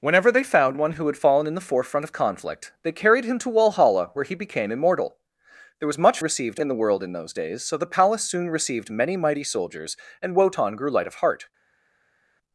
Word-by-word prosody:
Whenever 180 - +5
they 255 +2 +3
found 135 - +3
one 155 +2 0
who 160 0 -6
had 145 - -1
fallen 140 +2 +4
in 155 - -4
the 185 - -6
forefront 135 -3 -2
of 155 - -10
conflict, - - -5
they 165 - -3
carried 215 - +4
him 245 +2 -2
to 250 - -5
Walhalla 220 -2 +4
where 140 - -4
he - - -8
became 190 - -5
immortal. 170 +10 0 0.6
There - - -7
was 150 +1 -3
much 175 - +5
received 150 -6 -3
in 155 - -1
the 130 - -2
world 105 -4 0
in 90 -2 -9
those 85 -2 -10
days, - - -7
so - - -3
the 175 - -3
palace 190 +5 +3
soon 175 -1 -3
received 130 -10 -3
many 120 - -1
mighty 150 -5 -1
soldiers, - - -5 0.3
and 180 - -6
Wotan 190 - +2
grew 140 +5 -4
light - - 0
of - - -14
heart. - - -1
155 Hz, 215 wpm, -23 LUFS, 135-190 Hz, 0.6 s, Whenever